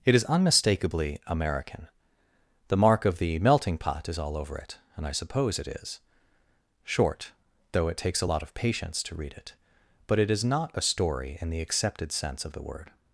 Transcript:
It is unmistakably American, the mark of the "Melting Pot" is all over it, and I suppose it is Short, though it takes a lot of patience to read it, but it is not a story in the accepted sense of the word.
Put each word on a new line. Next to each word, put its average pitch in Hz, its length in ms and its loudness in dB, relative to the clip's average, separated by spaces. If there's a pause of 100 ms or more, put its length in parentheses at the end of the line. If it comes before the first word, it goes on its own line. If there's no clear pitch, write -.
It 127 120 8
is 117 80 6
unmistakably 95 1040 2
American, 78 600 -4 (800)
the 98 80 2
mark 107 280 6
of 90 140 2
the 82 180 0
"Melting 101 400 4
Pot" 73 320 -6
is 80 80 -6
all 76 180 -4
over 73 220 -6
it, - 220 -14 (160)
and 80 100 -6
I 73 60 -4
suppose 120 480 -4
it 76 80 -8
is - 320 -10 (840)
Short, - 500 -2 (380)
though 85 160 2
it 82 100 -2
takes - 220 -2
a - 60 -2
lot 80 180 0
of - 120 -14
patience 95 500 -4
to - 120 -10
read 76 180 -8
it, - 220 -18 (520)
but 107 100 4
it 104 120 4
is 104 120 2
not 139 320 0
a - 80 -4
story 69 600 -2
in 82 80 -4
the 82 100 -2
accepted - 540 -4
sense 69 320 -6
of 76 80 -10
the - 80 -10
word. - 300 -12 (220)